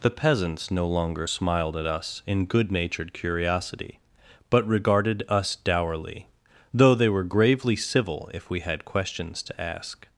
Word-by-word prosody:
The 120 - +4
peasants 95 - 0
no 90 -2 0
longer 85 -2 -2
smiled 85 -2 -1
at 80 0 -4
us 80 0 -4
in 95 -2 -1
good 110 +2 +1
natured 85 -2 -3
curiosity, 85 +1 -3 0.5
but 120 -2 +5
regarded 105 0 +2
us 100 -1 +1
dourly, 85 -5 -3 0.4
though 130 +1 +8
they 115 -2 +4
were 95 -2 0
gravely 115 +5 +3
civil - - -1
if - - -11
we 90 -1 -3
had 80 -4 -5
questions - - -4
to - - -12
ask. - - -8
90 Hz, 155 wpm, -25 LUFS, 85-110 Hz, 0.5 s, though